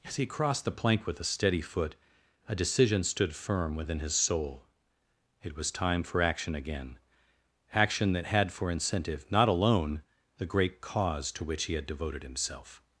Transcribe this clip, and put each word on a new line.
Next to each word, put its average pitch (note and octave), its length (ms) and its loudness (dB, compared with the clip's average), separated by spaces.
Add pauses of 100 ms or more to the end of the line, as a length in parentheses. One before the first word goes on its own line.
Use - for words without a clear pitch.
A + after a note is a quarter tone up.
As - 120 -12
he C#3 100 0
crossed C#3+ 400 -2
the A2+ 60 0
plank A2+ 340 2
with E2+ 140 -4
a E2+ 40 -8
steady F2+ 380 2
foot, D#2 340 -4 (520)
a A2 80 -2
decision G2+ 480 4
stood F2 320 0
firm E2+ 400 -2
within D#2+ 240 -2
his D2+ 160 -4
soul. D2 500 0 (760)
It C#2+ 120 -8
was D#2 160 -4
time F2 320 2
for - 180 0
action E2+ 340 0
again; C#2 420 -8 (760)
action G#2+ 400 4
that F2 120 -2
had G2+ 260 2
for F2+ 200 -2
incentive E2 600 -4
not A2 160 6
alone F2 540 4 (360)
the - 80 -4
great F#2 360 0
cause D#2+ 520 -2
to - 100 -8
which D#2 220 -4
he E2+ 80 -4
had D2 120 -4
devoted D2 380 -6
himself. - 580 -8 (180)